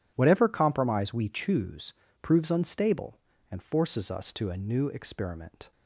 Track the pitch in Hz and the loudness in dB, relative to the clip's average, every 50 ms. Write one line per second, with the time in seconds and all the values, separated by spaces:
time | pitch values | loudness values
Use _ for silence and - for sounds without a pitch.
0 | _ _ _ - 127 147 185 - 233 220 - - 156 151 143 - 131 123 110 101 | _ _ _ 4 6 6 6 6 4 2 4 2 2 2 4 2 2 2 2 2
1 | 101 - - 120 110 104 - - - - 196 131 92 87 80 76 - - - _ | 0 0 -2 -2 -2 -2 -4 -4 -2 0 0 0 0 -4 -8 -12 -14 -14 -14 _
2 | _ _ _ _ - - 160 170 160 160 170 170 175 - - - 208 220 190 - | _ _ _ _ 2 4 4 4 4 2 0 0 0 -2 -2 -2 0 0 0 -2
3 | 98 - - _ _ _ _ _ _ _ - 104 - - - 156 165 - - 113 | -4 -10 -14 _ _ _ _ _ _ _ -12 -12 -8 -2 0 0 0 0 0 -2
4 | 92 - 92 95 - - - - 113 95 87 95 98 104 120 127 143 143 - 127 | -2 -2 -4 -4 -6 -8 -6 -4 -4 -4 -4 -4 -4 -2 -2 -2 -2 -2 -4 -8
5 | - - - - 101 90 85 80 82 87 _ _ - - _ _ _ | -8 -8 -6 -4 -4 -6 -6 -8 -12 -16 _ _ -20 -20 _ _ _